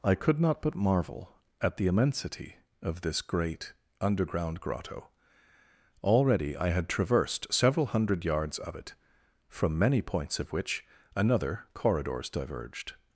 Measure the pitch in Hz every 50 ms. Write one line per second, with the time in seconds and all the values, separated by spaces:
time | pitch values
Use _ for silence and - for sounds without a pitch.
0 | - 101 98 - - - 151 151 165 160 151 - - 151 - - 101 98 95 90
1 | 82 - - - 90 - - _ _ _ _ _ - 92 - - 101 92 90 104
2 | 123 147 - - - - - - - - - - _ _ _ _ - - 85 90
3 | - 80 76 - - - - 87 85 82 80 - - - - _ _ _ _ _
4 | 92 101 104 92 92 80 - 85 85 80 80 82 - 78 58 - - - - -
5 | - - _ _ _ _ _ _ _ _ _ _ _ _ _ _ _ _ _ _
6 | - 98 107 127 139 135 117 90 73 71 73 - 90 90 85 90 85 - - -
7 | 92 95 120 107 76 - - - - - - - - 127 139 165 147 117 - 113
8 | 110 104 101 85 87 85 76 76 78 76 - - - - 90 - - - - _
9 | _ _ _ _ _ _ _ _ _ _ - - - 82 78 80 95 123 143 117
10 | - - - 85 71 - - - 78 - - 82 - - - - - _ - -
11 | _ _ - 98 101 117 127 101 73 67 92 107 - _ _ - - 117 92 76
12 | 71 67 65 62 62 - - 73 67 67 69 62 58 60 - - - - - _
13 | _ _ _